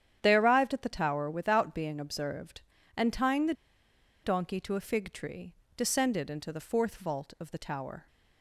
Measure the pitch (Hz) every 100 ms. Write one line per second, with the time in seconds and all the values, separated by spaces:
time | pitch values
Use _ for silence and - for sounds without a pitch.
0 | _ _ 208 214 226 254 269 269 233 -
1 | 156 143 147 165 175 214 156 160 156 147
2 | 147 - 143 - 170 - _ _ _ -
3 | 233 214 262 277 311 311 _ _ _ _
4 | _ _ - 185 175 190 - 196 - 220
5 | 196 - - 180 175 - _ - 240 -
6 | 262 190 143 151 - 156 - 233 233 -
7 | 175 139 143 - 160 165 - 143 131 -
8 | - _ _ _